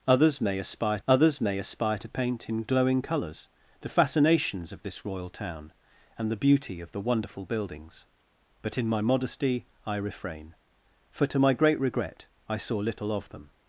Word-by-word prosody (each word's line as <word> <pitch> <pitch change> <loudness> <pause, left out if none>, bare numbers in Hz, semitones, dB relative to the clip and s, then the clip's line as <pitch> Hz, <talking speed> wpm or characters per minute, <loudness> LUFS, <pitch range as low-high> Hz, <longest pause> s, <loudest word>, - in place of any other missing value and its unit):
Others 140 +3 +6
may 100 -2 +1
aspire 105 +2 -2
others 145 +2 +6
may 100 -2 +1
aspire 110 +2 -2
to 110 - -11
paint 125 -2 -3
in 110 0 -2
glowing 130 +1 +3
colours 140 - -4 0.3
the - - -7
fascinations 145 - +3
of - - -15
this - - -8
royal 95 -3 -5
town, 80 -3 -9 0.5
and 110 -1 -2
the 115 - -1
beauty 140 -8 +3
of 85 - -12
the 100 - -6
wonderful 110 -4 -2
buildings; 90 -9 -6 0.6
but 110 +1 -5
in 120 - +1
my 110 -1 +1
modesty 130 +2 0 0.2
I 105 -1 -2
refrain, 80 -6 -7 0.5
for 145 - +1
to 140 - -1
my 135 -1 +6
great 155 +2 +4
regret 130 -2 -2 0.2
I 110 - -1
saw 110 0 -2
little 105 0 -3
of 100 - -5
them. 75 -1 -16
110 Hz, 175 wpm, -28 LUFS, 100-130 Hz, 0.6 s, Others